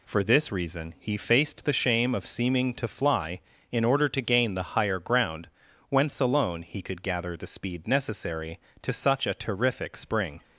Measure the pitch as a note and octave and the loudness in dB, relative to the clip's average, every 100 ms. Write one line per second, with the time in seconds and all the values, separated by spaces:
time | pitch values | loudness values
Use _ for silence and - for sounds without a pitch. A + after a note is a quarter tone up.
0 | - G#2+ G2 C3 - G2 E2+ F2 E2 - | 0 0 4 4 4 -4 -4 -4 -8 -8
1 | - G#2 - A#2+ D3 - - C3+ C3 A#2 | -4 -4 4 4 4 -2 -2 0 2 2
2 | B2 A2+ - - A#2+ C3 B2+ A#2 - - | 2 0 -4 -2 2 2 0 -2 -6 0
3 | C#3+ A#2 D#2+ F2+ _ _ _ A#2+ A2+ C#3 | 2 2 -2 -8 _ _ _ 0 2 4
4 | D3 C#3 A#2+ B2 A#2 F#2 F2+ - G#2 F#2 | 2 0 2 2 4 -2 -2 0 0 -2
5 | F2 B2 G2+ D#2+ E2 _ - _ _ C3+ | 0 0 2 -4 -12 _ -20 _ _ 0
6 | D3 - B2+ C#3+ G#2 E2+ E2 G2 - F2+ | 0 0 2 2 0 -2 -6 -8 -6 -6
7 | F#2+ F2+ F2+ E2 F2+ - F#2+ F2 F#2 C3+ | -2 -2 -4 -6 -8 -6 -6 -6 0 0
8 | - G#2+ F#2 D#2+ D#2+ E2 _ - - - | 0 -4 -2 -4 -6 -10 _ -8 -4 0
9 | C#3 C#3 A2+ F#2 - F#2+ B2+ - D#2+ - | 0 2 -2 -2 -4 0 0 0 -8 -8
10 | - A2 F2+ C#2+ _ | -2 -2 -2 -6 _